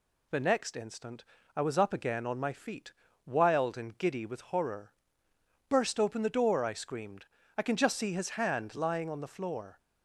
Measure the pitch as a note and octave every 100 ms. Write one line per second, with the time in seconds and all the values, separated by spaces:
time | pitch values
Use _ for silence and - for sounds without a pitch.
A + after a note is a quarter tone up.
0 | _ _ _ D3 D3 A3+ - B2+ A2 -
1 | A#2 A#2+ - - _ - D3+ C#3+ G3+ F#3
2 | - A#2 A#2 B2+ C#3 C3+ - E3+ - _
3 | _ _ - C3 E3+ D#3 B2+ A#2 A#2 -
4 | F3+ C3 G#2+ B2 - F3+ D3 G2+ G2+ _
5 | _ _ _ _ _ _ _ C4+ A3 -
6 | G#3 A3+ G#3+ B3+ A#3 E3 A#2 G#2+ - A#2+
7 | G#2+ G2 - _ _ - G#3+ A3 C4 -
8 | G#3+ F3 F#3 - A3 B2+ G#2+ A#2 D#3+ E3
9 | D#3+ D3 C#3+ - F#3 C3+ G2 - _ _